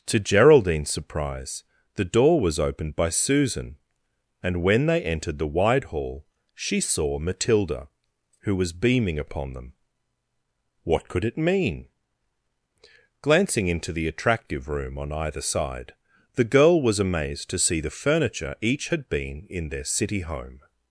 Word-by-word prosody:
To 115 - +2
Geraldine's 95 - +6
surprise, 70 -5 -6 0.3
the 105 - -2
door 145 - +5
was 85 - 0
opened 75 -1 -4
by 85 - 0
Susan, 85 - +1 0.7
and 90 -1 -3
when 105 +9 +4
they 165 +1 +2
entered 80 - -5
the 75 0 -5
wide 115 +9 +3
hall 65 +1 -8 0.3
she - - -2
saw 70 0 0
Matilda, 95 - -1 0.5
who 100 - -2
was 90 -3 -2
beaming 105 -4 +1
upon 70 -2 -8
them. 60 -1 -16 1.1
What - - -1
could - - -3
it 115 - -4
mean? 160 - 0 1.3
Glancing 150 - +3
into 85 +1 -3
the 80 0 -3
attractive 80 - -2
room 70 -3 -6
on 70 +1 -8
either 75 0 -6
side, 60 -1 -4 0.4
the 125 - +2
girl 150 +8 +6
was 110 -5 +1
amazed 80 -8 -3
to 95 - -4
see 85 -2 +3
the 75 - -6
furniture 150 +2 -1
each 125 +7 -1
had 170 -6 -4
been 70 +4 -6
in 85 -5 -7
their - - -8
city 105 -2 -1
home. 65 -6 -11
90 Hz, 145 wpm, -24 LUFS, 75-115 Hz, 1.3 s, Geraldine's